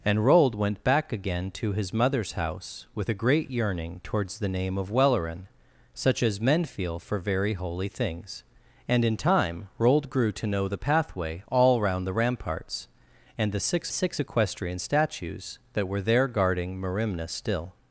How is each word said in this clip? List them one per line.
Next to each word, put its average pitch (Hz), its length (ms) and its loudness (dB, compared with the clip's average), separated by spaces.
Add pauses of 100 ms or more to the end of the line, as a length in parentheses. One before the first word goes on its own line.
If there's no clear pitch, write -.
And 104 220 2
Rold 139 300 6
went 104 280 -2
back 143 300 2
again 95 380 -2
to 104 220 -2
his 98 200 -2
mother's 120 400 0
house 85 520 -6 (100)
with 101 140 -2
a 113 40 0
great 127 380 0
yearning 92 520 -2
towards 101 360 -4
the 101 100 0
name 92 280 0
of 95 120 -4
Welleran, 98 540 2 (500)
such - 300 2
as 104 180 0
men 151 240 2
feel 87 320 -4
for 101 220 -4
very 98 340 0
holy 90 340 -4
things. - 560 -6 (440)
And 120 180 4
in 113 100 2
time 98 520 0 (100)
Rold 135 320 4
grew 120 240 2
to - 140 -4
know 101 200 0
the 95 100 -4
pathway 95 720 -2
all 127 340 4
round 92 260 0
the 92 60 -2
ramparts, 113 760 -2 (500)
and 104 140 2
the 101 80 0
six - 320 -2
six - 300 -2
equestrian 95 600 0
statues 113 800 -4 (140)
that 101 140 0
were 98 140 -2
there 117 260 4
guarding 92 540 0
Merimna 92 480 -2
still. 92 480 -4 (140)